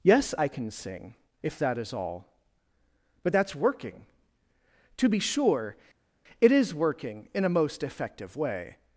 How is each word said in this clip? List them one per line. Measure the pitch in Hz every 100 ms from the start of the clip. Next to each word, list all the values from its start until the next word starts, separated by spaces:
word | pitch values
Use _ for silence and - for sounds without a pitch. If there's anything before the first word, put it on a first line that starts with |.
"Yes, | 180 247 - -
I | 147
can | - 113
sing, | - 98 92 95 - _ _
if | 156 -
that | 139 120
is | 110
all; | 117 87 87 - _ _ _ _ _ _ _ _ _
but | 180
that's | 190 196
working." | 139 226 - 139 - - _ _ _ _ _ _ _ _ -
"To | 254
be | 202
sure, | - 285 254 139 107 - _ _ _ _ _ -
it | 233
is | 277 220
working | 151 160 - 127 107 -
in | 202
a | 190
most | 175 151 -
effective | 180 - 117 - 95 135
way. | 143 95 85 - _